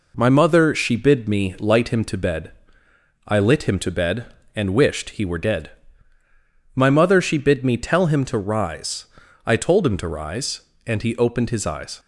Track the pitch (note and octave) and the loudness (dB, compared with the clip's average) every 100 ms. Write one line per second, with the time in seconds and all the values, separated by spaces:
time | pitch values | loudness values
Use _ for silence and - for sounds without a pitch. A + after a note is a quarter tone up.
0 | _ A2+ A#2+ C#3 D#3+ E3+ D#3+ - - A#2 | _ 0 4 4 6 4 4 0 -2 0
1 | C3+ C#3 G#2+ G2+ F#2+ - G#2 A2+ A#2 A#2 | 2 2 2 -2 -2 -4 2 2 2 -2
2 | G2+ F#2+ F#2 D#2+ D#2 - _ _ _ _ | -2 -4 -4 -4 -10 -20 _ _ _ _
3 | _ _ - G#2 G2+ D3+ - G2 - F2 | _ _ -2 2 4 2 0 -2 -4 -2
4 | E2+ A2 - _ _ - G2 G2+ C#3 - | -2 -4 -8 _ _ -6 -2 2 2 0
5 | - - F#2+ E2+ A2 F#2 D2+ - - _ | -12 -8 -6 -2 -2 -4 -8 -20 -20 _
6 | _ _ _ _ _ _ _ - C3 C#3+ | _ _ _ _ _ _ _ 0 2 4
7 | F3+ F#3+ - D#3 C3+ C#3 B2+ A#2+ - E3+ | 4 4 2 0 2 2 0 -2 0 0
8 | F3+ D3 C3 A#2 F#2+ A2 F2+ D#2 - - | 2 0 -2 -4 -2 -4 -4 -6 -10 -12
9 | - - _ _ - A2+ - F#3+ D#3+ F#2 | -14 -20 _ _ -2 0 2 2 2 -2
10 | E2+ D2+ D2+ G2 C3+ - _ _ - G#2+ | -4 -8 -8 -8 -8 -10 _ _ -6 -4
11 | A#2 - A#2+ B2+ A#2 A2+ F#2+ C#2+ C2+ - | -4 0 0 0 -4 -2 -4 -8 -12 -16